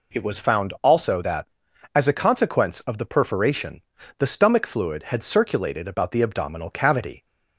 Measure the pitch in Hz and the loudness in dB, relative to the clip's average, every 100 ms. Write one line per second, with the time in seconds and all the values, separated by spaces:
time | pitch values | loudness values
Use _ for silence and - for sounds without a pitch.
0 | _ 117 104 101 - 107 98 - 131 165 | _ -6 -4 -2 0 2 0 0 4 4
1 | - 92 87 78 - _ _ _ - 147 | 2 -2 -2 -4 -8 _ _ _ -2 2
2 | 135 - 196 254 - - 95 - - 107 | 2 2 2 2 2 2 0 -2 -8 -8
3 | 117 147 127 98 110 147 - 69 _ _ | -2 0 0 0 0 0 -8 -14 _ _
4 | - _ 139 - 208 233 - 117 87 78 | -20 _ -4 4 4 4 0 -4 -2 -4
5 | - 123 - 208 233 113 85 78 90 95 | -6 -6 0 0 2 -2 -2 -6 -6 -4
6 | 90 117 113 98 76 80 82 - 139 135 | -2 0 0 -2 -6 -8 -10 -2 0 0
7 | 73 62 _ _ _ | -4 -14 _ _ _